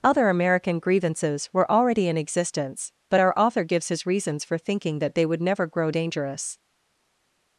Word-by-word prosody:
Other 265 -4 +5
American 180 -1 +2
grievances 165 -5 -1
were 185 -1 +2
already 225 -3 +3
in 165 -1 0
existence, 155 -3 -3 0.2
but 190 0 +6
our 185 0 +4
author 220 -1 +3
gives 170 -1 -1
his 170 -1 -4
reasons 180 -6 -2
for 165 - -3
thinking 170 -3 -4
that 150 +2 -3
they 165 -1 +3
would 165 +1 -2
never 185 0 0
grow 160 -1 -2
dangerous. 155 -4 -4
175 Hz, 165 wpm, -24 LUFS, 160-190 Hz, 0.2 s, but